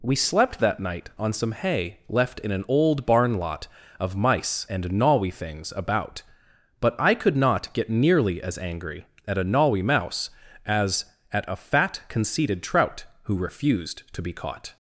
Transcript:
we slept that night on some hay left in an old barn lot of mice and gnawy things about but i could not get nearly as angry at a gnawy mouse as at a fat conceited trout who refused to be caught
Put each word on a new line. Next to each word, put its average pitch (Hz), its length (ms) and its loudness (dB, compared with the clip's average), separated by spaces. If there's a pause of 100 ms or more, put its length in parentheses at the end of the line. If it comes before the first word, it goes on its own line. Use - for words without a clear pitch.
we 127 140 0
slept 214 440 2
that 107 200 2
night 90 300 -6 (100)
on 110 120 2
some 113 200 -2
hay 113 480 -4 (100)
left 123 300 0
in 104 120 -4
an 98 160 -2
old 147 400 2
barn 120 300 4
lot 82 320 -4 (320)
of 95 160 -2
mice 107 520 0
and 92 180 -4
gnawy 101 480 2
things 78 420 -10
about 98 460 -4 (580)
but - 200 2
i 180 160 4
could 165 200 2
not 131 380 2
get 113 160 -2
nearly 117 520 4
as 90 160 -6
angry 85 500 -8 (200)
at 98 100 -2
a 92 60 0
gnawy 110 400 2
mouse 113 460 -2 (360)
as 104 400 0 (260)
at 104 180 -4
a 98 60 -4
fat - 520 -2
conceited 107 540 -2
trout - 440 0 (180)
who 101 140 -2
refused 90 680 -2 (100)
to - 80 -6
be 85 120 -6
caught - 400 -10 (180)